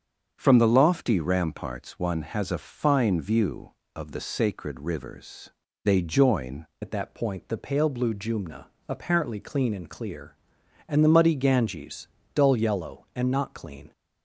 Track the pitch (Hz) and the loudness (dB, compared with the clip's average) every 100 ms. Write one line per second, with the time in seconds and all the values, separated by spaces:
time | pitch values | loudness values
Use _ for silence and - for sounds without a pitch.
0 | _ _ _ _ - 123 113 120 156 170 | _ _ _ _ 6 6 8 6 4 2
1 | - 98 78 92 82 - 71 62 - - | 0 0 2 0 0 -4 -8 -8 -14 -6
2 | 87 85 78 110 98 85 - - 147 139 | -2 -2 -4 -6 -4 -6 -8 -2 0 2
3 | 113 87 76 113 92 55 52 _ _ - | 2 0 0 0 0 -2 -14 _ _ -10
4 | 76 - - - 107 - 76 69 76 80 | -8 -8 -8 -2 -2 -2 -10 -6 -4 -4
5 | 64 50 - - - _ _ _ 104 95 | -6 -14 -18 -20 -20 _ _ _ 2 2
6 | 85 87 135 87 64 71 80 _ 104 104 | 2 4 4 2 -2 -10 -12 _ -8 -6
7 | 95 - 110 95 _ 110 - 139 156 127 | -8 -6 -4 -4 _ -8 -4 -2 -2 0
8 | 120 107 110 113 90 69 - _ - 139 | -2 -2 -4 -4 -6 -10 -18 _ -10 -8
9 | - 175 127 104 - 139 123 101 85 - | 0 0 0 -6 -4 -2 -2 -2 -8 -10
10 | 113 76 73 _ _ _ _ _ - 151 | -8 -8 -14 _ _ _ _ _ -2 2
11 | 156 165 165 143 135 131 113 82 71 - | 6 6 4 2 2 2 0 -4 -12 -16
12 | - _ _ - 139 120 110 101 76 67 | -18 _ _ 0 2 2 0 -2 -6 -14
13 | _ 127 127 135 135 - 80 69 71 _ | _ -4 -2 -2 -4 -10 -14 -14 -18 _
14 | _ _ | _ _